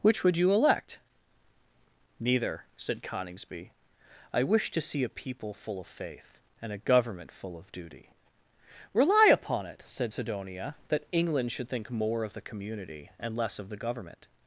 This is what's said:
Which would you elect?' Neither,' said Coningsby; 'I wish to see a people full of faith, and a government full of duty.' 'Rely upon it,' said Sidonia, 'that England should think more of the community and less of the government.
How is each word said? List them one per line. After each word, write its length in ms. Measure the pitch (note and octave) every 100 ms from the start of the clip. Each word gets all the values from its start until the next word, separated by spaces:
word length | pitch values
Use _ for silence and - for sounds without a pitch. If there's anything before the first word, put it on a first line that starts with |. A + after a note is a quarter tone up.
Which 220 | G#3 A3+
would 120 | F#3
you 160 | E3+ F3+
elect?' 460 | G3+ C#4+ - - - _ _ _ _ _ _ _ _ _ _ _ _
Neither,' 440 | A2+ B2+ G#2+ E2 -
said 280 | - - A#2
Coningsby; 680 | - G2+ F#2 F2+ - F2 F2+ _ _ _ - - -
'I 100 | -
wish 280 | C#3 G#3+ -
to 100 | E3
see 220 | - D3
a 60 | B2
people 440 | - C3 B2 G#2+
full 260 | G2+ - G2
of 80 | F2+
faith, 520 | - F2+ C#2+ - - _ _
and 120 | A2+
a 60 | G#2
government 520 | - B2+ A#2 F2+ E2
full 240 | - F#2+
of 160 | E2+ -
duty.' 380 | F#2 E2+ C2+ - _ _ _ _ _ - - -
'Rely 360 | G3+ D4 G#4+ G#4+
upon 360 | F#3+ - A#2 F#2
it,' 160 | E2+
said 280 | - - A#2
Sidonia, 680 | - A2+ G2+ F#2+ F#2 A#2 - -
'that 180 | D3+ -
England 400 | F3 E3+ D3 A#2+
should 180 | - B2
think 220 | B2 G#2+
more 320 | A#2 G#2+ A2+
of 120 | G#2+
the 60 | G#2
community 720 | - G#2 G2+ A2 F#2 D2+ - -
and 180 | A#2 A2+
less 220 | A2+ -
of 120 | G2
the 60 | G#2
government. 520 | A#2 B2 F2 - - _